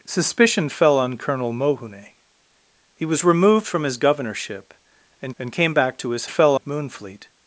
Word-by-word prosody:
Suspicion 230 -8 +2
fell 145 0 +3
on 125 -1 -1
Colonel 125 -1 -4
Mohune; 120 -6 -4 0.9
he 160 - -6
was 160 -1 -1
removed 200 +6 +4
from 175 -3 -3
his 135 -4 -3
Governorship, 140 -6 -3 0.5
and 130 -2 -10
and 125 -2 -10
came 165 -2 +1
back 130 -4 +1
to 125 - -7
his 120 0 -4
fell 150 -4 +3
at 135 - -1
Moonfleet. 130 -9 -10
140 Hz, 160 wpm, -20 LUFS, 125-160 Hz, 0.9 s, removed